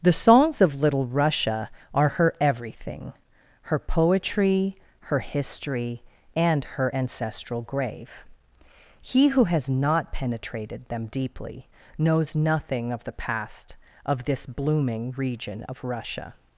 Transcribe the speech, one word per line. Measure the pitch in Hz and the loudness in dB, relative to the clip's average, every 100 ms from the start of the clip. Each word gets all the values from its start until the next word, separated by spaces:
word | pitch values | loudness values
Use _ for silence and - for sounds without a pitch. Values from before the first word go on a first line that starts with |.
The | 175 | 4
songs | 170 - 240 311 - | 4 8 8 8 4
of | 185 139 | 2 4
Little | 147 139 | 2 2
Russia | 127 131 147 - - 110 107 - - | 0 0 2 0 -2 -4 -6 -12 -4
are | - 147 | 2 2
her | - 165 - | 4 0 4
everything, | 147 120 117 - - 78 123 - _ _ _ _ | 0 0 -8 -10 -10 -10 -12 -14 _ _ _ _
her | - 147 | -4 -4
poetry, | - 175 165 190 - - 196 190 190 - _ _ - | 2 4 4 2 0 0 2 4 0 -4 _ _ -2
her | 139 | -2
history, | - 143 139 - - 127 120 120 - _ _ | 0 -4 -2 -4 -4 -4 -4 -8 -14 _ _
and | 160 170 151 | 0 2 2
her | - - 131 | -2 -2 0
ancestral | 135 127 - 110 - - 120 | 0 -4 -4 -6 -6 -8 -8
grave. | 120 139 123 98 113 - - - _ _ - - - _ | -4 -4 -4 -6 -16 -18 -20 -20 _ _ -20 -20 -20 _
He | - 254 277 | 0 4 6
who | 262 | 4
has | 190 170 135 | 4 2 0
not | 131 143 160 - | 0 2 0 0
penetrated | - 127 117 - 117 107 113 127 | -2 -2 -6 -8 -8 -8 -12 -8
them | 117 113 | -8 -6
deeply | 135 131 - 110 - - _ - - | -4 -6 -6 -12 -12 -18 _ -18 -2
knows | 156 160 156 156 | 2 2 0 0
nothing | 156 156 - 127 120 | 2 0 -2 -4 -2
of | 120 | -4
the | - | -6
past | - - 113 107 - - - - - - | -8 -6 -4 -6 -12 -14 -14 -20 -12 -4
of | 139 | -2
this | 127 135 - | -2 -4 -4
blooming | 123 143 156 135 113 120 127 | -4 0 2 2 -2 -6 -4
region | 131 120 - 101 - | -4 -4 -8 -10 -10
of | 131 | -8
Russia." | 123 120 - - - - _ | -6 -6 -6 -8 -10 -16 _